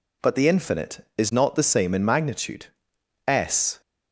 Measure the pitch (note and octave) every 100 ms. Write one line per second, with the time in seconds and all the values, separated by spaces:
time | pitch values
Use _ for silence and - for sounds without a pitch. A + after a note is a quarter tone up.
0 | _ _ B2+ B2 C#3+ F#3 - D#2+ - -
1 | _ - G#2+ A#2+ C#3+ - D3 A#2+ A2+ F#2+
2 | G#2 C3+ D3+ G#2 - G#2+ - _ _ _
3 | _ _ - C3+ E2 - - - _ _
4 | _